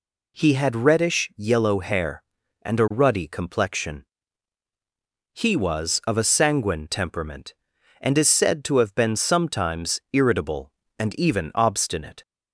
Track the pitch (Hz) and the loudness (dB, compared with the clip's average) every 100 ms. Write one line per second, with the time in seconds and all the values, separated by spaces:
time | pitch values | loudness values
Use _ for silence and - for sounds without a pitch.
0 | _ _ _ - 156 135 143 117 131 160 | _ _ _ 0 2 2 0 2 4 4
1 | 170 - - - 104 117 110 101 90 101 | 2 -2 -4 -6 0 2 4 0 0 -2
2 | 80 69 _ _ _ _ - 113 110 107 | -2 -8 _ _ _ _ -4 0 0 2
3 | 139 101 78 - 87 - 95 - - 73 | 2 2 -6 -8 -6 -2 -2 -2 -8 -10
4 | _ _ _ _ _ _ _ _ _ _ | _ _ _ _ _ _ _ _ _ _
5 | _ _ _ - 226 175 90 78 80 - | _ _ _ -4 0 0 0 -2 -2 -4
6 | - 110 110 - 151 147 101 80 78 - | -2 -2 0 2 2 2 -2 -4 -6 -6
7 | 90 - 78 69 - _ _ _ _ _ | -6 -6 -8 -12 -20 _ _ _ _ _
8 | 127 139 147 - 208 160 135 135 110 - | 0 2 4 4 2 0 0 2 2 2
9 | 113 110 - 175 170 - 85 82 85 - | 0 0 0 0 0 -2 -4 -4 -6 -6
10 | _ 135 131 95 78 73 67 _ _ _ | _ 2 2 2 -2 -8 -8 _ _ _
11 | 107 - 170 98 78 - 113 101 - 82 | -4 0 0 0 -4 0 0 0 -4 -6
12 | 73 - _ _ _ | -8 -18 _ _ _